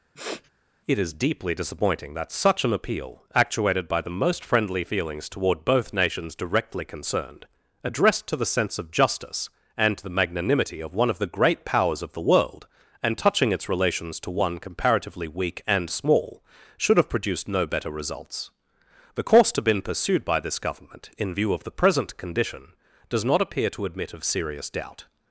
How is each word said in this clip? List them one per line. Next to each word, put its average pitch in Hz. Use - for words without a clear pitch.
It 131
is 85
deeply 92
disappointing 82
that 80
such -
an 117
appeal, 76
actuated 98
by 85
the 87
most 120
friendly 95
feelings 80
toward 92
both 127
nations 85
directly 90
concerned, 71
addressed 190
to -
the 123
sense 107
of 82
justice -
and 107
to -
the 98
magnanimity 90
of 80
one 120
of -
the 98
great 120
powers 85
of 82
the 85
world 123
and 113
touching 135
its -
relations 87
to 92
one 90
comparatively 95
weak 87
and 92
small, -
should -
have -
produced 101
no 95
better 78
results. 76
The 113
course -
to 127
been 107
pursued 139
by 80
this 78
government, -
in 98
view 101
of 85
the -
present 165
condition, 85
does 110
not 156
appear 120
to 101
admit 87
of 80
serious 76
doubt. -